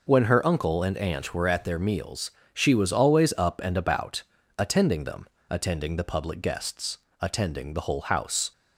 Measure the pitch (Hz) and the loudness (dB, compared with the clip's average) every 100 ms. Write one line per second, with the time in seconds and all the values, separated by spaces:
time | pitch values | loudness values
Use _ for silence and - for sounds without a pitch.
0 | - 135 113 123 165 175 82 82 92 98 | 6 4 8 6 4 2 0 0 0 0
1 | 98 71 - 87 87 87 - 82 98 95 | -2 -2 -4 -2 0 0 -2 -2 0 -2
2 | - - - _ _ - 147 117 95 104 | -6 -10 -12 _ _ 0 2 4 2 4
3 | 143 156 160 - 87 - 95 90 90 78 | 4 6 2 2 -2 0 -2 -2 0 -2
4 | - - - _ _ - 101 190 190 80 | -2 -10 -12 _ _ -6 0 2 2 0
5 | 67 - - _ _ - - 82 78 82 | -4 -10 -16 _ _ -4 -2 -2 -2 -4
6 | 85 80 78 - - - - - - - | -2 -4 -4 -4 -4 -4 -8 -8 -10 -10
7 | _ _ 95 - 95 71 69 80 - 71 | _ _ -4 -2 -2 -4 -6 -6 -4 -4
8 | - 78 - - - _ _ | 0 -2 -2 -6 -6 _ _